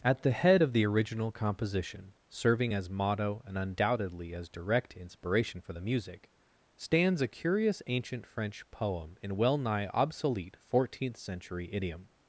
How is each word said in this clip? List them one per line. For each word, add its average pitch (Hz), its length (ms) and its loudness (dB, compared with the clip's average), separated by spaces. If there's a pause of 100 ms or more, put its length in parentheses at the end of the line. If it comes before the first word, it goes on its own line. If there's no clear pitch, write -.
At 131 200 2
the 139 80 4
head 180 320 6
of 143 100 4
the 110 160 4
original 110 460 2
composition, 98 800 -2 (160)
serving 117 440 2
as 98 160 -2
motto 101 600 0
and 95 100 -6
undoubtedly 95 760 -2
as 87 160 -8
direct 104 480 -2
inspiration 92 640 -2
for - 140 -12
the 85 80 -10
music, 95 540 -6 (420)
stands 170 460 2
a 127 80 2
curious 202 580 0
ancient 123 400 -4
French - 440 -6
poem 87 520 -4
in 98 140 -4
well 123 200 4
nigh 107 300 0
obsolete 120 720 -2
fourteenth 127 560 -2
century 87 580 -8
idiom. 92 360 -6 (200)